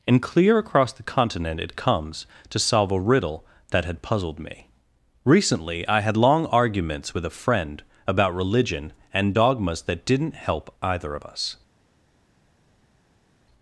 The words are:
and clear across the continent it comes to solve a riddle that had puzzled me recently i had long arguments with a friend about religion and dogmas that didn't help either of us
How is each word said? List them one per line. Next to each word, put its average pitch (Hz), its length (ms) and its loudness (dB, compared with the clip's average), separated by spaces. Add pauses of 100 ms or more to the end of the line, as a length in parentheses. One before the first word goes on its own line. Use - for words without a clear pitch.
and 123 140 6
clear 196 360 4
across 143 360 -2
the - 100 -20
continent 85 560 -4
it 85 160 -8
comes 80 500 -4 (240)
to 110 100 -4
solve 104 320 2
a 95 80 0
riddle 95 460 0 (240)
that 90 160 0
had 85 160 -8
puzzled 90 380 -4
me - 280 -16 (560)
recently 87 640 2
i 104 140 2
had 107 160 0
long 143 300 4
arguments 98 680 -2
with 85 120 -4
a 85 40 -4
friend 80 540 -2 (240)
about 95 260 2
religion 92 600 -2 (200)
and 98 220 2
dogmas 110 500 2
that 85 220 -4
didn't 139 300 0
help - 460 -6
either 85 340 -4
of 73 100 -8
us - 340 -10 (2000)